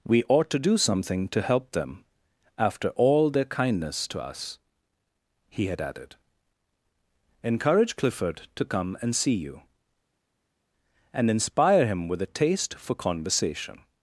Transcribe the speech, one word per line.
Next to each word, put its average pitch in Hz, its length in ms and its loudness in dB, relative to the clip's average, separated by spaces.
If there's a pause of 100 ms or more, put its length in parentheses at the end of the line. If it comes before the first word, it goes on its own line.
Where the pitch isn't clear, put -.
"We 117 240 4
ought 151 220 4
to 143 100 0
do 196 180 2
something 95 520 0
to 110 120 -2
help 127 300 -2
them, 67 340 -6 (520)
after - 320 -2
all 147 400 4
their 139 160 0
kindness 98 640 -2
to 90 100 -8
us," - 400 -12 (880)
he 101 200 -4
had 87 120 -6
added. 67 360 -10 (1300)
"Encourage 147 520 2
Clifford 95 600 -2
to 143 100 -2
come 92 360 -2
and 120 140 -2
see 131 200 0
you, 69 260 -8 (1500)
and 117 160 2
inspire 147 560 4
him 90 220 -2
with 87 140 -2
a 95 40 0
taste - 480 -2
for - 220 -6
conversation. 85 880 -4 (180)